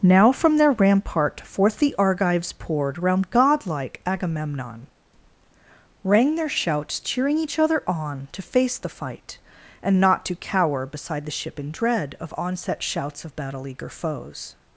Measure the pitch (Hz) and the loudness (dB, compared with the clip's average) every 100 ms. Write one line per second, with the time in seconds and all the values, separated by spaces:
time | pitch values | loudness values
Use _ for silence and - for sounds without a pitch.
0 | 180 185 220 269 320 302 302 233 196 196 | 8 8 6 6 2 6 4 6 4 4
1 | - 170 147 - - - 202 - 285 - | 2 0 0 -2 -10 2 2 2 0 2
2 | 196 180 180 175 170 - - 151 139 147 | 0 2 0 0 -2 -12 -4 -2 -2 0
3 | 180 185 190 233 269 294 190 147 135 - | 0 0 2 4 4 2 -2 -6 -6 -6
4 | - 190 175 160 151 143 123 113 131 _ | -6 -4 -4 -4 -4 -6 -8 -12 -18 _
5 | _ _ _ _ _ _ _ _ _ _ | _ _ _ _ _ _ _ _ _ _
6 | 190 208 269 320 311 - - 151 151 - | 2 4 4 0 -2 -2 -2 -2 -4 -8
7 | - 254 277 302 320 - 311 320 - 170 | -6 -2 0 0 -2 0 2 2 -2 -4
8 | 151 135 139 - - 254 262 - 165 - | -4 -8 -10 -14 0 0 0 -4 -10 -8
9 | 135 120 - - _ - - - - 190 | -10 -10 -16 -20 _ -20 -20 -8 0 4
10 | 190 185 - 180 - 196 165 139 131 147 | 4 2 -2 -10 -2 0 2 0 -4 -10
11 | - 151 147 - 147 - 143 156 226 226 | -8 -6 -6 -8 -8 -8 -8 -2 -2 -2
12 | 143 - 165 - 180 180 - 170 - 170 | -4 -8 -10 -6 -6 -6 -6 -6 -4 -6
13 | 143 - 160 - 135 135 135 127 135 - | -6 -10 -12 -8 -8 -8 -10 -10 -12 -6
14 | 160 139 131 - - _ _ | -6 -6 -10 -14 -16 _ _